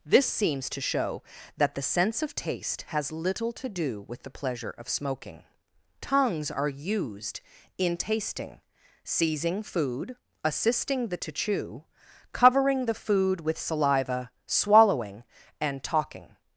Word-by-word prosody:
This 255 - +6
seems 145 - +1
to - - -5
show - - -2 0.4
that - - +2
the 140 - -4
sense 185 - +2
of 300 - -5
taste - - -3
has 150 -2 -2
little 190 +8 -2
to 260 +2 -7
do 140 - -4
with 120 - -11
the 135 - -11
pleasure 125 -4 -5
of 120 - -14
smoking. 140 -2 -4 0.6
Tongues 235 - +1
are 145 +2 -1
used 140 - -4 0.4
in 175 -2 0
tasting, 220 +3 -3 0.4
seizing 170 +5 +1
food, 160 - -3 0.3
assisting 235 - +2
the 180 - -4
to 155 - -5
chew, 205 +7 -3 0.5
covering 265 +1 +5
the 225 - +1
food 190 -4 +1
with 160 +1 -2
saliva, 135 -5 0
swallowing, 145 - +5 0.4
and 140 -3 -3
talking. 155 -3 -3
165 Hz, 135 wpm, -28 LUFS, 140-220 Hz, 0.6 s, This